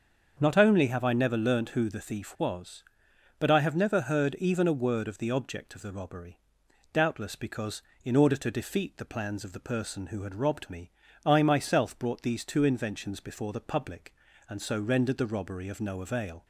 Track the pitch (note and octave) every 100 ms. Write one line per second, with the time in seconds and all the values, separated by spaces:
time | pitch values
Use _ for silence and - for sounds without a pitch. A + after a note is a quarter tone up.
0 | _ _ _ - D3 F#3+ G#3+ G3 C3+ B2
1 | B2+ A#2+ C3 A#2 A2+ A#2+ A2+ B2+ A2+ G#2
2 | - G#2+ G2 - D3+ F2+ F2+ - _ _
3 | _ _ _ _ D3 D3+ D#3 D#3 G#3 G3+
4 | B2 D3+ C#3+ - F3+ F3+ F3 C#3+ B2 A2+
5 | G#2+ G#2 A#2 C3 A2+ - - F2+ G#2 F#2+
6 | F#2 F#2 F2 - _ _ _ _ _ D#3+
7 | D#3+ - G#2 - A#2 - G#2+ - _ _
8 | - B2+ D3 C3 A#2+ A2 - G3 F#3+ -
9 | - A#2 G#2 G#2 G2 F#2 - A#2+ G2+ G2+
10 | F#2 G#2 G2 F#2+ C#3+ D3+ - E2+ F#2 _
11 | _ - D#3+ D3+ D3+ C#3+ - D#3+ A2 -
12 | A#2+ - B2 A2+ - D3+ C#3+ A#2+ A2+ G2+
13 | - G2 - - G#2+ A2 - D3+ C3 E2+
14 | - _ _ - - G#2 - A2 G#2 B2+
15 | B2 B2+ A#2+ G#2+ F2+ F#2 F#2 G2+ G#2 F#2+
16 | F#2 B2 G2 E2